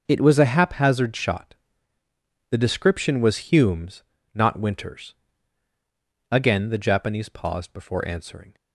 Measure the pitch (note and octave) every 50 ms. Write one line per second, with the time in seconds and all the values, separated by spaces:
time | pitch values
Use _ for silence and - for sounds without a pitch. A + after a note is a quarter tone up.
0 | _ - C#3+ - C3+ D3 D3 C#3+ D3 A#2+ B2 E3+ F3+ - - - C#3 C#3 B2+ A#2+
1 | B2+ A2+ A2 - - - F2 - - _ _ _ _ _ _ _ _ _ _ _
2 | _ _ _ _ _ _ _ _ _ _ - A2+ A#2+ A2+ - - - F#3+ F#3+ -
3 | - - C#3+ B2 A#2 A2+ G2+ - - - E3+ D#3+ C3 G2+ F2 E2 E2 F#2 - -
4 | _ _ _ _ _ _ _ G#2+ A2 A#2 - - G#2+ G#2+ G2 - - F2+ - -
5 | - - _ _ _ _ _ _ _ _ _ _ _ _ _ _ _ _ _ _
6 | _ _ _ _ _ _ A#2 C3 C3 C3 G#2+ F#2+ G2+ A2+ A2+ G#2+ - A2 G2 G2
7 | - A2 G#2+ G#2+ G#2+ - _ - - F2 E2+ F2 F2 - _ G2 - _ F#2+ F#2
8 | - E2+ E2+ E2+ - - - - F2 F#2+ _ _ _ _